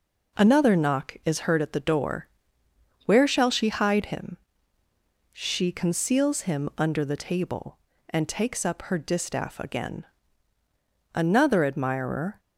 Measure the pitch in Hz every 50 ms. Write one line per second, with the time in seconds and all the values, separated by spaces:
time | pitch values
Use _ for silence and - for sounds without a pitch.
0 | _ _ _ _ _ _ _ - 202 214 269 302 294 240 196 170 151 143 139 131
1 | 147 - - - _ 165 156 - - - 165 156 151 - - 147 139 - 160 147
2 | - - - - - _ _ _ _ _ _ _ _ _ _ _ _ _ _ _
3 | _ - 190 240 285 277 - - 247 247 - - 226 220 - - 214 202 202 208
4 | 202 - - - - - 180 _ _ _ _ _ _ _ _ _ _ _ _ _
5 | _ _ _ _ _ _ _ - - - - - 185 175 175 - - 170 175 -
6 | - - 254 269 285 294 285 - - 190 156 143 143 - - - 156 160 151 156
7 | 147 139 143 - - - 175 180 175 - - - - - - _ _ _ _ _
8 | _ - - 160 156 - - - 214 247 - - - 180 170 - - - 190 165
9 | 139 - 175 175 - - - 127 - - - - - 139 - 120 - - - -
10 | - _ _ _ _ _ _ _ _ _ _ _ _ _ _ _ _ _ _ _
11 | _ _ - - 165 165 190 247 302 294 226 185 151 139 139 156 131 131 131 131
12 | 131 127 127 127 151 196 - _ _ _ _